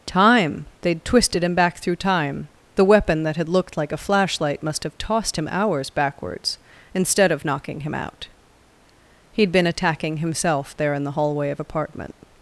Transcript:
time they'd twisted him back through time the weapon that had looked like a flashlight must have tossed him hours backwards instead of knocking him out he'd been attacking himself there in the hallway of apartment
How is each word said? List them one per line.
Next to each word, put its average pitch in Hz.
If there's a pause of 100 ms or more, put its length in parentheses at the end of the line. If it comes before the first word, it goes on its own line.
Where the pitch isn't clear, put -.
time 185 (160)
they'd 170
twisted 226
him 175
back 175
through 175
time 147 (280)
the 196
weapon 190
that 156
had 160
looked 180
like 151
a 151
flashlight 175
must 156
have 156
tossed -
him 156
hours 175
backwards - (360)
instead 190
of 147
knocking 147
him 151
out - (1000)
he'd 208
been 175
attacking 160
himself 156
there 147
in 143
the 143
hallway 147
of 147
apartment - (280)